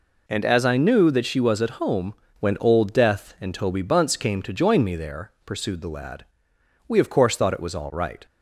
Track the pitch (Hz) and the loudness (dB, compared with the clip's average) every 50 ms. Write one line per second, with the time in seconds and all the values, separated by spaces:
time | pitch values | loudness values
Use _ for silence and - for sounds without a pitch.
0 | _ _ _ _ _ _ 110 107 104 110 120 123 123 127 123 127 147 202 254 226 | _ _ _ _ _ _ -4 -2 0 2 2 2 2 2 2 2 2 4 4 6
1 | 175 160 135 123 117 - - 135 123 117 107 101 113 113 - - 339 262 131 95 | 4 4 4 2 -2 0 -2 0 2 2 2 2 -2 -4 -4 -6 -4 -2 -2 -2
2 | 90 98 - _ _ _ _ _ - 101 101 - - 117 117 113 110 98 - 127 | -4 -6 -10 _ _ _ _ _ -2 -2 -2 2 2 4 4 4 4 2 2 2
3 | 120 110 104 95 - - - _ 107 95 90 - 104 95 90 95 92 90 156 175 | 2 2 2 -2 -6 -20 -16 _ -10 -8 -6 -4 -4 -2 -2 -4 -2 0 2 2
4 | 165 - - - - 117 101 95 - - 98 - 160 208 226 180 117 95 87 80 | 2 0 -2 -4 -2 -2 -2 -2 -6 -8 -4 0 0 2 4 2 2 0 -4 -6
5 | 80 76 69 76 92 - _ _ _ - 101 - - 110 95 82 82 85 78 71 | -8 -10 -10 -12 -14 -14 _ _ _ -12 -10 -8 -6 -6 -8 -6 -8 -10 -10 -10
6 | 69 65 - 71 - _ _ _ _ _ _ _ _ _ _ _ _ - 226 208 | -12 -12 -14 -16 -18 _ _ _ _ _ _ _ _ _ _ _ _ 0 2 2
7 | 147 - - 147 127 113 - - 113 95 90 - 85 87 92 85 73 71 73 85 | 2 2 4 4 4 4 4 0 0 0 0 -4 -6 -8 -8 -8 -10 -8 -6 -6
8 | 87 71 - - - _ _ _ | -6 -6 -8 -14 -20 _ _ _